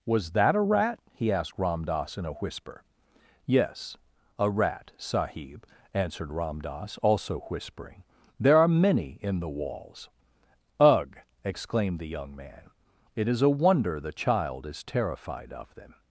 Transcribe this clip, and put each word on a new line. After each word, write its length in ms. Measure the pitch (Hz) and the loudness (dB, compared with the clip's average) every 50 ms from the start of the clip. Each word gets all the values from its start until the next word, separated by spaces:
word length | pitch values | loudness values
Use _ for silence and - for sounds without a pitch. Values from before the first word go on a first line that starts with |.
| _ | _
"Was 260 | 113 113 110 87 80 | 2 0 0 0 0
that 240 | 85 107 101 131 180 | 2 4 4 4 4
a 60 | 208 | 2
rat?" 380 | 208 196 208 202 208 233 233 - _ _ _ | 2 2 2 2 2 0 -2 -8 _ _ _
he 180 | _ 117 110 | _ 0 0
asked 260 | 98 90 82 - - | 0 0 -2 -4 -4
Ram 280 | - 92 87 85 82 80 | -2 0 0 0 -2 -2
Dass 320 | - 80 76 73 - - | -2 -2 -2 -4 -6 -8
in 80 | 101 87 | -8 -6
a 80 | 80 73 | -6 -6
whisper. 500 | - 98 87 - - _ - - - _ _ _ _ _ _ _ _ _ _ _ _ _ | -6 -6 -6 -6 -10 _ -16 -18 -18 _ _ _ _ _ _ _ _ _ _ _ _ _
"Yes; 520 | - 127 127 101 - - - - - - _ _ _ _ _ _ _ _ - | 2 4 4 4 2 -4 -14 -16 -16 -16 _ _ _ _ _ _ _ _ 0
a 100 | 104 104 | 0 0
rat, 420 | 101 104 104 82 - - - - _ | 2 2 0 0 0 -4 -16 -20 _
Sahib," 680 | - - - - 101 78 76 - 82 73 67 71 - - _ - _ _ _ - | -16 -10 -4 -2 -2 -2 -2 -6 -12 -12 -12 -14 -18 -20 _ -20 _ _ _ -4
answered 380 | 98 95 85 - - 82 73 | -2 -2 -2 -4 -8 -8 -6
Ram 300 | 76 82 82 80 76 78 | -4 -4 -4 -4 -4 -6
Dass, 360 | 78 78 69 73 92 104 - - | -6 -8 -8 -8 -10 -10 -8 0
also 400 | - 107 107 98 - - 92 73 | 4 4 4 4 0 -4 -6 -6
whispering. 600 | - - - 76 - - _ - 69 - - - - _ _ _ _ _ _ _ | -4 -6 -8 -8 -8 -12 _ -14 -14 -14 -16 -20 -20 _ _ _ _ _ _ _
"There 180 | 107 135 151 | 4 6 8
are 100 | 156 165 | 8 6
many 520 | 170 165 165 180 202 175 113 76 67 - - | 6 6 4 4 4 4 2 0 -4 -10 -6
in 180 | - 101 98 87 | -4 -2 -2 -2
the 100 | 85 80 | -2 -4
walls." 600 | 71 73 73 69 - 101 - - - - - - _ _ _ _ _ _ _ _ _ _ _ _ _ - | -4 -4 -6 -6 -6 -10 -12 -16 -18 -20 -20 -20 _ _ _ _ _ _ _ _ _ _ _ _ _ 6
"Ugh!" 380 | 143 151 131 92 73 69 - - - _ _ _ _ | 8 8 8 6 2 -4 -12 -20 -20 _ _ _ _
exclaimed 560 | 101 90 - - - - 117 104 95 90 78 | -6 -6 -6 -8 -2 0 0 0 0 -2 -4
the 80 | 82 | -6
young 280 | 78 80 76 71 71 69 | -6 -6 -8 -8 -10 -12
man. 360 | 69 67 69 - - - - _ _ _ _ _ _ _ _ _ | -14 -14 -14 -16 -20 -20 -20 _ _ _ _ _ _ _ _ _
"It 120 | 113 107 | -2 0
is 140 | 113 123 113 | 0 2 4
a 80 | 131 143 | 4 2
wonder 500 | 143 139 156 185 190 151 107 92 80 73 | 4 4 4 4 4 4 2 0 -2 -4
the 120 | 71 78 | -6 -8
child 540 | - - - 131 117 104 82 69 65 67 67 | -8 -4 0 0 2 2 0 -2 -6 -8 -10
is 180 | 73 73 - - | -10 -12 -12 -14
terrified 680 | - - 120 113 90 67 - - - 67 60 60 58 - | -4 -2 -2 -2 -2 -4 -6 -8 -10 -10 -10 -10 -12 -14
of 220 | 60 57 _ _ | -14 -14 _ _
them." 200 | - - - - _ _ _ | -20 -20 -20 -20 _ _ _